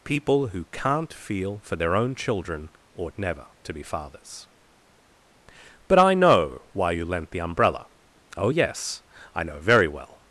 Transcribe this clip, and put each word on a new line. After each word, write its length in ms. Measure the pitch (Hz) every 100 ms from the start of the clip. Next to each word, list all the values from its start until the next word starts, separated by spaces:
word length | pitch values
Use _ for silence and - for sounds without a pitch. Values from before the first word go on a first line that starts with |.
People 440 | - 147 - 143 131
who 180 | 92
can't 480 | 82 - 135 147 160
feel 460 | - - 101 95 104
for 160 | -
their 200 | 85 82
own 200 | 95 123
children 540 | 127 - 104 85 76 80 _ _
ought 220 | - 85 -
never 300 | 95 73 - _
to 100 | -
be 100 | 76
fathers. 640 | - 82 71 - - - - _ _ _ _ _ _ _ _ _ - - - - _
"But 120 | 185
I 140 | 190
know 500 | 185 180 107 76 62 -
why 180 | 98 87
you 140 | 85 82
lent 260 | 87 80
the 100 | 92
umbrella. 460 | 85 85 98 71 - _ _ _ _ -
Oh, 120 | 104
yes; 560 | 160 104 - - - _ - -
I 100 | 85
know 160 | 82 73
very 280 | 85 117 82
well. 340 | 71 - - _